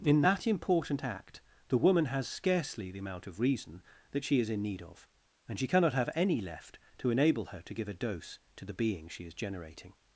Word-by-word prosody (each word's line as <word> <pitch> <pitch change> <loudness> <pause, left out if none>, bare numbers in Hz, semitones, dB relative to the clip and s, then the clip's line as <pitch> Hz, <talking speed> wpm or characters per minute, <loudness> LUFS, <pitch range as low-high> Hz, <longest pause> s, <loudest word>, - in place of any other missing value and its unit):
In 150 -2 +6
that 195 +8 +4
important 170 -8 +1
act 110 -7 -7 0.3
the 125 - +3
woman 175 +3 +6
has 135 -2 -2
scarcely 155 - -1
the 100 - -10
amount 95 -2 -8
of 95 +1 -12
reason 115 - -1 0.3
that 140 0 -2
she 140 -1 +3
is 115 -2 0
in 105 -2 -2
need 100 -3 -4
of, - - -18 0.4
and - - -6
she 130 - 0
cannot 170 -4 +5
have 125 -2 +1
any 175 - +2
left 85 -5 -11 0.2
to 125 - 0
enable 135 -2 +4
her 95 -4 -12
to - - -11
give 110 -2 -5
a 105 - -5
dose 100 -3 -6 0.2
to - - -13
the 100 - -8
being 95 -6 -2
she 85 +1 -10
is 85 - -13
generating." 85 -4 -9
115 Hz, 220 wpm, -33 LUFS, 95-145 Hz, 0.4 s, In